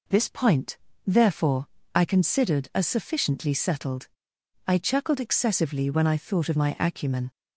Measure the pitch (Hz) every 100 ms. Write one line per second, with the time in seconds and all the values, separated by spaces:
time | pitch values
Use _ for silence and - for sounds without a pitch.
0 | _ 202 - - 247 139 - - - -
1 | - 196 220 - 151 135 147 - - 180
2 | 175 190 180 - 233 143 139 196 180 226
3 | - 302 - 139 151 143 - 147 139 131
4 | - _ _ _ _ _ - 185 - 269
5 | - 269 240 - 226 - 151 135 139 143
6 | 160 156 - 185 151 147 147 - 170 -
7 | 139 127 127 _ _